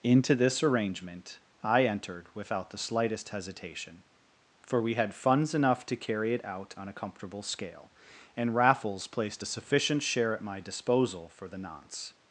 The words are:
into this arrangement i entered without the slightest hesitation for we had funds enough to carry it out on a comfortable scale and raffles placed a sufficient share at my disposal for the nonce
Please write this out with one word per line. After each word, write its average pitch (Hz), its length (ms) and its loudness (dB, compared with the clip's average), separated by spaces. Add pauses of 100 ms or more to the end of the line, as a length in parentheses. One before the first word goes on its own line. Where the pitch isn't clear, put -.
into 123 300 6
this 127 300 4
arrangement 92 760 -2 (220)
i 117 200 6
entered 98 500 -2
without 101 380 -6
the 101 60 -12
slightest 113 520 -2
hesitation 90 720 -10 (580)
for 123 220 0
we 113 140 0
had 107 180 0
funds 151 400 2
enough 139 320 2
to 127 100 -4
carry 110 380 -2
it 120 100 -2
out 95 320 -10
on 98 120 -12
a 98 60 -12
comfortable 101 500 -10
scale 82 500 -12 (460)
and 120 180 -2
raffles 120 520 4
placed 107 360 -4
a 101 60 -6
sufficient 143 560 0
share 113 320 0
at - 80 -10
my 98 180 -8
disposal 98 680 0
for - 180 -16
the 92 80 -12
nonce 82 560 -12 (180)